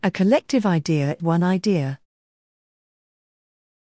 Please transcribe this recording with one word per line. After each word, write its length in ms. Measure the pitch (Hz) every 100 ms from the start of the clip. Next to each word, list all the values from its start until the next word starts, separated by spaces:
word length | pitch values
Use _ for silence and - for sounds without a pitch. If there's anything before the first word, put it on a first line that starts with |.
A 60 | 196
collective 560 | - 190 277 - 262
idea 500 | 202 165 147 156 143 143
one 220 | 165 170
Idea. 560 | 180 185 214 175 135 139 _ _ _ _ _ _ _ _ _ _ _ _ _ _ _ _ _ _ _